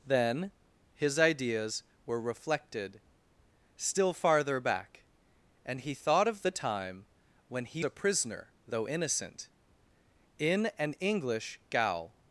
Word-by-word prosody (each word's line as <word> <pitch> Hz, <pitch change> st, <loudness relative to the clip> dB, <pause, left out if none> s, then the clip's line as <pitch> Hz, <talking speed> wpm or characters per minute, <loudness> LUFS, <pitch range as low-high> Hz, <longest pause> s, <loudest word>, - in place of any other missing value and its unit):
Then 135 Hz, +8 st, +2 dB, 0.4 s
his 145 Hz, 0 st, +1 dB
ideas 115 Hz, -8 st, +3 dB, 0.2 s
were 115 Hz, 0 st, -2 dB
reflected 120 Hz, -3 st, -4 dB, 0.7 s
still 190 Hz, -2 st, +2 dB
farther 150 Hz, -5 st, +4 dB
back; -, -, -2 dB, 0.6 s
and 125 Hz, +1 st, -6 dB
he 145 Hz, +2 st, -5 dB
thought 155 Hz, -, +4 dB
of 220 Hz, -3 st, -1 dB
the 185 Hz, -, +2 dB
time 95 Hz, -, -4 dB, 0.4 s
when 125 Hz, 0 st, -5 dB
he 155 Hz, +6 st, -4 dB
a -, -, -1 dB
prisoner, 195 Hz, -, 0 dB
though 115 Hz, +1 st, -3 dB
innocent, 160 Hz, +1 st, -1 dB, 0.9 s
in 185 Hz, +9 st, +3 dB
an 150 Hz, -1 st, -1 dB
English 180 Hz, -, -2 dB
gaol. 85 Hz, -1 st, 0 dB
140 Hz, 115 wpm, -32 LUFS, 115-165 Hz, 0.9 s, farther